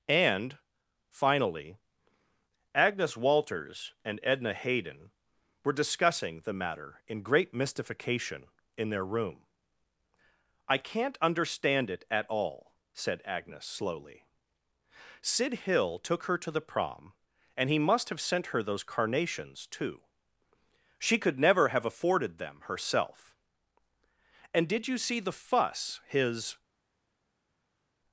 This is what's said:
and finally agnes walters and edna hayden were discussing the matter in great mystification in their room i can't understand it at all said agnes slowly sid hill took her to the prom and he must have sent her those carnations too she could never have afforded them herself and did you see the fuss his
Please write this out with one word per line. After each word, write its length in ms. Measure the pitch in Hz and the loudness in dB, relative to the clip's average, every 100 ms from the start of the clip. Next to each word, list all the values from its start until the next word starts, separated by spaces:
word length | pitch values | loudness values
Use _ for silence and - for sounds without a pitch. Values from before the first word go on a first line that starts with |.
| - | 4
and 500 | 156 165 98 127 - _ _ _ _ _ | 4 6 2 -2 -10 _ _ _ _ _
finally 680 | - 135 143 107 80 76 95 _ _ _ _ _ _ _ _ _ | 0 2 4 2 -2 -10 -18 _ _ _ _ _ _ _ _ _
agnes 420 | 135 185 196 170 113 | 4 4 4 -2 2
walters 760 | 127 147 147 90 69 - - _ | 4 4 2 -6 -8 -12 -16 _
and 160 | 110 104 | -8 -4
edna 300 | - 135 127 | 0 0 0
hayden 580 | - 131 123 85 71 85 _ _ _ _ _ | -2 -2 -2 -2 -14 -20 _ _ _ _ _
were 100 | 139 | -2
discussing 680 | 143 147 - 175 - 92 80 | 0 -2 4 2 2 -6 -6
the 120 | 110 | -6
matter 480 | 98 87 76 71 - - | -4 -4 -4 -12 -18 -10
in 140 | 110 | -10
great 320 | 98 147 196 | 2 2 2
mystification 920 | 120 135 - 120 113 - 120 - 71 65 _ _ - | -2 -2 -4 -8 -8 -4 -4 -4 -10 -16 _ _ -6
in 120 | 110 | -2
their 160 | 104 | -2
room 400 | 95 113 104 - _ _ _ _ _ _ _ _ _ _ _ _ - | -2 -2 -4 -6 _ _ _ _ _ _ _ _ _ _ _ _ -2
i 100 | 135 | -2
can't 400 | - 220 262 - | -2 -4 -4 0
understand 680 | 165 165 165 - 147 139 113 | 0 2 -2 0 2 2 0
it 160 | 90 - | -6 -2
at 160 | 107 - | -2 0
all 480 | 110 90 67 - _ _ | -2 -2 -4 -20 _ _
said 280 | - - 85 | -6 -4 -4
agnes 400 | 101 90 82 73 | -6 -8 -8 -14
slowly 600 | - - 101 80 71 - _ _ _ _ _ _ _ - - - | -12 -6 -4 -6 -12 -20 _ _ _ _ _ _ _ -20 -20 -6
sid 320 | - - 262 247 | 0 2 0 -2
hill 340 | - 170 92 85 | 2 2 2 -2
took 240 | - 175 | -4 -2
her 140 | - 175 | 0 -2
to 120 | - | -2
the 100 | 151 | -6
prom 520 | - - 80 - 78 _ _ _ _ - | -2 -2 -2 -6 -18 _ _ _ _ -4
and 120 | 131 | 0
he 80 | 151 | 2
must 320 | 156 240 - | 4 2 0
have 120 | 170 | -6
sent 260 | - 180 - | -2 -2 0
her 160 | 127 | -2
those 200 | 104 101 | 0 -4
carnations 840 | - - 110 131 175 - 71 69 - | -4 -2 0 0 -2 -6 -10 -14 -16
too 340 | - 127 - _ _ _ _ _ _ _ _ _ _ | -8 -8 -8 _ _ _ _ _ _ _ _ _ _
she 220 | - 226 | 0 2
could 180 | 185 131 | 2 6
never 300 | 156 185 135 | 6 8 6
have 180 | 127 | 4
afforded 520 | 113 - 170 185 110 82 | 0 -2 0 2 0 -6
them 240 | 80 73 | -10 -10
herself 760 | - 92 - 117 - - - _ _ _ _ _ _ _ _ _ _ - - | -8 -6 0 0 0 -8 -20 _ _ _ _ _ _ _ _ _ _ -20 -2
and 160 | 175 165 | 0 2
did 180 | 220 240 | 0 0
you 100 | 254 | -2
see 220 | - 240 | 0 -2
the 140 | 190 | -2
fuss 680 | - - 247 110 - - - - | -6 0 2 2 -2 -8 -8 -2
his 500 | 143 123 117 - - _ _ _ _ _ _ _ _ _ _ _ _ _ _ _ | 0 2 0 -8 -12 _ _ _ _ _ _ _ _ _ _ _ _ _ _ _